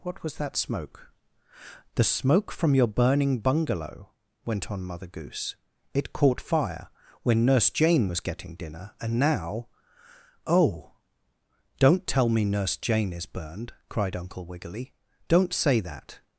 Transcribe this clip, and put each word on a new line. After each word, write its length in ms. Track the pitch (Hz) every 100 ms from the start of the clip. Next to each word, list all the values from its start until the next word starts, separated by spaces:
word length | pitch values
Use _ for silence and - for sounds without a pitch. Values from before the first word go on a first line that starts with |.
"What 200 | 180 180
was 140 | 160 -
that 200 | 147 -
smoke?" 540 | - 104 76 - - _ _ _ _ - - - _
"The 80 | -
smoke 480 | 113 - 131 170 -
from 220 | - 165
your 140 | 135 117
burning 520 | 107 123 143 139 127
bungalow," 680 | 117 151 151 90 78 - 95 _ _ _
went 260 | - 104 -
on 120 | 98
Mother 240 | 92 87 87
Goose. 480 | 87 73 - - - _ _ _
"It 200 | 139 -
caught 280 | - 143 127
fire, 480 | - 160 107 82 - _ _ _
when 220 | 127 113
Nurse 240 | 120 135 -
Jane 400 | - 156 170 98
was 120 | 87
getting 360 | - 82 - 82
dinner, 380 | 80 82 98 _
and 180 | 113 117
now" 480 | 147 127 85 107 - _ _ _ - - _ _ -
"Oh! 460 | 175 147 82 - _ _ _ _ _ _ _ _ _
Don't 280 | 131 180 -
tell 220 | 139 120
me 140 | 113
Nurse 320 | 104 101 98 -
Jane 360 | - 110 101
is 140 | 87 -
burned!" 480 | 92 78 85 117 - _
cried 280 | 113 98 90
Uncle 300 | 90 - 87
Wiggily. 480 | 87 87 101 127 _ _ _ _
"Don't 240 | 175 185
say 280 | - 151 120
that!" 400 | 87 71 - - _